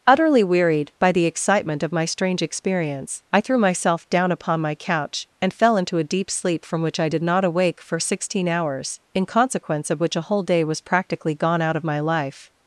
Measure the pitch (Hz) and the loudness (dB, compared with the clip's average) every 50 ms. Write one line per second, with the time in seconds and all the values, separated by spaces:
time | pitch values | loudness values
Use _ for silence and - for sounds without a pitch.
0 | _ 247 262 294 320 320 294 240 202 175 180 175 180 170 156 151 147 - _ _ | _ 6 6 6 6 4 6 4 4 4 4 4 4 4 2 0 -2 -4 _ _
1 | 190 185 175 180 170 165 - - - - 196 208 - 165 151 143 165 151 170 165 | 2 2 4 4 2 2 0 -2 0 2 2 0 0 -2 -4 -4 -4 -2 -2 -2
2 | 160 160 - - 190 185 185 170 175 151 - - - 190 190 180 165 147 143 135 | -2 -2 -2 -2 -2 -2 0 -2 -4 -4 -6 -6 -4 -2 -2 -2 -2 -4 -4 -6
3 | 135 - - - _ _ - 202 - - 262 247 214 185 180 - - 185 170 165 | -8 -10 -12 -12 _ _ 0 0 0 2 0 2 2 2 0 0 0 0 0 0
4 | - _ - 175 180 180 175 - - 180 165 160 156 151 151 _ - - 175 156 | -2 _ 0 0 2 0 -2 -2 -2 -2 -2 0 -2 -4 -4 _ -4 -4 -2 -2
5 | 143 - - - - _ _ _ - 190 - - 226 233 226 196 180 - 196 165 | -4 -6 -8 -10 -10 _ _ _ -4 -4 0 2 2 4 4 2 0 0 -2 -2
6 | 160 - - 185 196 - - - - 185 170 151 - - 175 165 165 160 - - | -2 0 -2 -4 -2 -4 -6 -4 -2 -2 -2 -2 -4 -6 -4 -2 -2 -2 -2 -2
7 | 165 160 160 156 165 170 175 190 196 175 160 180 185 175 156 - - - 170 165 | -2 0 0 0 0 2 0 2 0 0 0 2 0 0 -2 -4 -8 -6 -6 -4
8 | - - 202 185 - - - 202 180 175 165 175 170 151 135 131 135 - - - | -2 -4 -4 -4 -6 -6 -4 -2 -2 0 -2 -2 -2 -4 -4 -6 -8 -10 -12 -12
9 | _ _ _ 190 190 - - 226 247 254 - 175 - - 156 151 151 - 170 147 | _ _ _ -4 -4 0 2 2 2 2 0 -6 -4 -2 -4 -4 -2 -4 -2 0
10 | 170 160 - 175 160 - 208 208 185 - 180 170 160 156 156 - _ - 185 180 | 0 0 0 -4 -2 -2 -2 -2 0 0 2 2 2 0 -2 -6 _ -2 -2 -2
11 | 190 _ 165 - - 165 151 - 170 165 170 170 160 160 160 160 156 160 147 147 | 0 _ -8 -4 -2 -4 -2 0 0 0 0 0 0 0 -2 -2 -2 -2 -2 -2
12 | 151 156 165 160 143 135 - - - _ _ _ _ | -2 0 -2 -2 -2 -4 -8 -14 -20 _ _ _ _